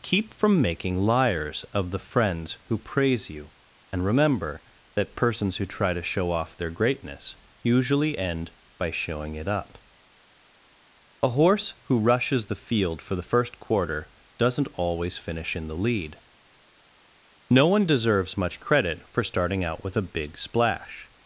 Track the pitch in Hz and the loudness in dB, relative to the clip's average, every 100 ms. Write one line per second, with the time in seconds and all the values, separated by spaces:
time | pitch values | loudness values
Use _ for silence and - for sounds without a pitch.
0 | - 185 220 - 214 190 98 82 92 90 | 0 -2 -2 0 2 4 2 0 -2 2
1 | 104 123 127 85 76 - - 104 90 95 | 2 4 2 0 -4 -8 -4 -4 -2 -6
2 | - 123 107 82 82 - - 110 - - | -2 0 2 0 -6 -10 -6 -6 -2 0
3 | 135 123 - 76 73 - _ _ _ 90 | 2 0 -4 -12 -14 -20 _ _ _ -2
4 | 92 120 151 117 80 73 - - _ - | 2 4 2 2 -2 -8 -14 -20 _ -2
5 | 95 - 120 110 101 - 98 - 95 87 | -2 0 0 2 -2 -2 -6 -2 -2 0
6 | 85 - 87 85 80 - 85 82 113 139 | -4 -2 0 -2 -4 -6 -8 0 0 0
7 | 73 71 - - - _ 120 123 123 143 | -8 -10 -12 -12 -20 _ 2 2 4 0
8 | 156 143 95 82 82 - - - 87 - | 0 -2 -2 -2 -6 -12 -20 -6 -4 -4
9 | - 78 78 78 80 101 - - - _ | -6 -6 -6 -6 -4 -4 -6 -20 -20 _
10 | _ - _ _ _ _ _ _ _ _ | _ -20 _ _ _ _ _ _ _ _
11 | _ _ 131 123 170 202 - - - 123 | _ _ 0 4 4 4 -2 -12 0 2
12 | 110 127 - 131 101 101 - 113 90 80 | 4 2 2 -2 -2 -8 0 2 2 -2
13 | - 92 - 120 120 - - 107 85 76 | -4 -6 0 0 0 -8 0 0 0 -4
14 | 80 - - - 120 127 135 - 87 85 | -8 -20 -20 -2 0 0 -4 -2 -2 0
15 | 87 - - 80 82 87 78 80 113 113 | -2 -4 -6 -6 -6 -6 -6 -2 0 -2
16 | 78 78 - - _ _ _ _ _ _ | -4 -14 -20 -20 _ _ _ _ _ _
17 | _ _ _ _ _ 127 156 208 185 135 | _ _ _ _ _ 6 6 4 2 2
18 | 113 101 87 - 87 - - 147 90 78 | 4 2 2 -2 -4 -4 0 0 2 -4
19 | - - 110 - 87 98 85 80 95 110 | -4 -4 -2 -2 0 0 -2 -4 -4 -4
20 | 87 82 76 - - 117 117 92 - - | -4 -6 -6 -8 -4 0 2 0 -8 -16
21 | - - | -18 -20